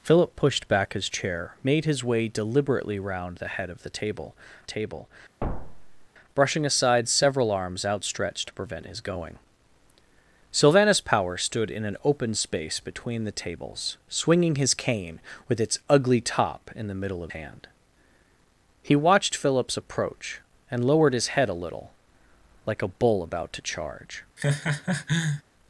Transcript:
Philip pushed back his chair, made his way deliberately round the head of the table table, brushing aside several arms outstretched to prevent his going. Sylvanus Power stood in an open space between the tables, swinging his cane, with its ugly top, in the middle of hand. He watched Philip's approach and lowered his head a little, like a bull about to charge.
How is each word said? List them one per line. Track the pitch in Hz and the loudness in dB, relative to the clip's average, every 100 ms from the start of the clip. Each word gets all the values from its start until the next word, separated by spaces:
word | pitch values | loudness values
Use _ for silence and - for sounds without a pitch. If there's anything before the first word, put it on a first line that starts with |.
Philip | - 165 165 | 6 6 4
pushed | - 147 - - | 2 0 0 0
back | 101 98 | 2 2
his | 104 - | -4 -6
chair, | - 101 85 87 - | -4 -4 -6 -8 -6
made | 131 151 | 0 2
his | 156 139 | 0 -2
way | 120 117 113 | 0 0 0
deliberately | 110 107 131 139 120 - 101 | -2 0 0 2 -2 -2 -4
round | 98 92 90 90 | -4 -6 -8 -8
the | 90 | -8
head | - 90 | -6 -8
of | 85 | -10
the | - | -12
table | - 104 101 73 - - - | -6 -6 -6 -10 -14 -20 -20
table, | - 104 107 80 - - - _ - - - - - - - - - | -10 -6 -6 -8 -14 -20 -20 _ -4 -2 -6 -10 -14 -18 -20 -20 -6
brushing | - 143 160 143 | 2 2 2 0
aside | - 131 120 120 | 2 4 2 2
several | - 143 139 113 | 2 2 2 0
arms | 98 90 90 | 0 -2 -4
outstretched | 101 101 - - 95 - - | -2 -2 -4 -4 -4 -4 -10
to | |
prevent | - 98 82 - | -8 -10 -10 -10
his | 92 | -10
going. | - 92 80 - _ _ _ _ _ _ _ _ _ _ _ | -8 -8 -10 -14 _ _ _ _ _ _ _ _ _ _ _
Sylvanus | - 147 185 208 190 | 4 6 8 6 2
Power | - 113 90 90 | 2 0 0 -4
stood | - 120 110 | -4 -2 -2
in | 107 | -4
an | 107 98 | -6 -2
open | 147 143 117 | 0 0 -2
space | 107 - 92 78 - | -2 -2 -4 -4 -8
between | - - 123 117 | -8 -10 -6 -4
the | 107 | -4
tables, | - 87 85 55 - - - _ | -6 -8 -8 -10 -8 -10 -10 _
swinging | - - 175 170 139 | -2 4 6 4 2
his | 131 | 2
cane, | - - 113 87 82 - - - | 0 0 -2 -4 -12 -16 -20 -2
with | 113 | 0
its | 107 - - | 0 -2 4
ugly | 143 123 120 | 4 6 2
top, | - - 98 - - - | 2 0 0 -2 -14 -10
in | 107 | -8
the | |
middle | 95 95 90 | -6 -6 -6
of | 82 | -8
hand. | - 73 - - _ _ _ _ _ _ _ _ _ _ _ | -10 -12 -16 -20 _ _ _ _ _ _ _ _ _ _ _
He | - 147 | 2 4
watched | 160 196 - | 6 4 2
Philip's | - 147 131 117 - | 0 2 2 0 -6
approach | - - 98 - - - _ _ _ | -4 -2 -2 -4 -14 -14 _ _ _
and | 123 123 | 0 4
lowered | 156 151 | 6 6
his | 123 - | 4 0
head | - 123 | 2 2
a | |
little, | 87 87 57 - _ _ _ _ _ _ - - | 0 -6 -10 -16 _ _ _ _ _ _ -10 -6
like | 107 | -4
a | 104 | -4
bull | - 120 101 | 2 2 4
about | 82 85 - | 0 -6 -6
to | - | -8
charge. | - - 76 - - - - - 143 143 156 147 - 151 - 165 160 143 _ _ | -8 -8 -8 -10 -14 -16 -16 -4 -2 0 -2 -4 -2 -4 0 -2 0 -4 _ _